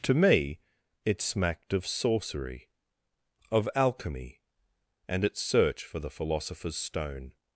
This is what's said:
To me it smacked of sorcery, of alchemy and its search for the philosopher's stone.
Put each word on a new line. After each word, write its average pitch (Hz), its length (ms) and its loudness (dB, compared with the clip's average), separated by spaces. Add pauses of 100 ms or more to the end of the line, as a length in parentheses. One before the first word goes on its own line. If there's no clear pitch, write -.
To 131 120 4
me 104 440 4 (460)
it 107 160 0
smacked - 520 -2
of 92 120 0
sorcery, 71 840 -4 (800)
of 110 240 2
alchemy 73 680 -2 (680)
and 92 160 0
its - 180 0
search 90 420 2
for - 160 -8
the 73 120 -6
philosopher's 80 640 -4
stone. 67 560 -8 (220)